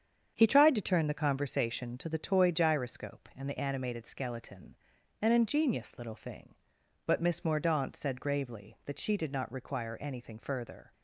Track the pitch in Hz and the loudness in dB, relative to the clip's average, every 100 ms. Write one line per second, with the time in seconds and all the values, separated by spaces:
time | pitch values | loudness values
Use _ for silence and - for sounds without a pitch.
0 | _ _ _ - 226 277 311 247 - 180 | _ _ _ 4 6 8 8 4 2 2
1 | 151 147 147 135 143 143 117 - 120 123 | 2 0 0 0 0 0 0 -2 -6 -6
2 | 160 156 - 190 180 165 160 151 123 - | -4 -4 0 4 4 4 2 2 -2 -6
3 | - - - - 135 - 139 135 127 117 | -8 -12 -20 -8 -6 -2 -2 -2 -4 -4
4 | - - 127 117 - 92 64 - _ _ | -8 -6 -4 -4 -8 -12 -18 -20 _ _
5 | _ _ 220 240 233 294 311 139 - - | _ _ 2 4 4 2 2 0 -4 -8
6 | 117 110 - 90 - _ _ _ _ _ | -10 -8 -10 -10 -14 _ _ _ _ _
7 | - 160 170 165 165 151 165 156 131 - | -2 2 2 0 0 0 2 0 -2 -4
8 | 143 131 147 143 127 110 104 - - 139 | -4 -2 -2 0 -2 -8 -12 -12 -8 -4
9 | - 208 151 139 127 127 - 131 113 113 | -2 0 0 -2 -4 -6 -4 -4 -4 -6
10 | 147 127 - 110 - 131 120 87 - _ | -6 -6 -8 -10 -4 -4 -4 -12 -18 _